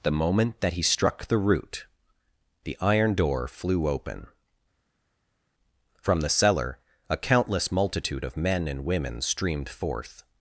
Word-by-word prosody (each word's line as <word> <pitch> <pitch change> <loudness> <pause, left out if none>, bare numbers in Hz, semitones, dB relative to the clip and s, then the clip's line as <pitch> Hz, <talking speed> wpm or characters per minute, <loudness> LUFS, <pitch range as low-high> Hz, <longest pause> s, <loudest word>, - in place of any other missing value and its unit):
The - - +1
moment 100 +10 +1
that 90 -3 +1
he 85 - -5
struck 80 - +2
the 115 - +3
root 100 -4 0 0.8
the - - -8
iron 105 +2 +3
door 65 -7 0
flew 90 -3 -2
open, 70 -2 -5 1.7
from 80 - +1
the 75 - -1
cellar 75 -11 +3 0.3
a - - 0
countless 120 -7 +2
multitude 90 -7 -1
of - - -7
men 90 0 -1
and 70 -1 -6
women 75 -9 -3
streamed 75 -7 -1
forth. - - -7
90 Hz, 140 wpm, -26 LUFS, 75-100 Hz, 1.7 s, the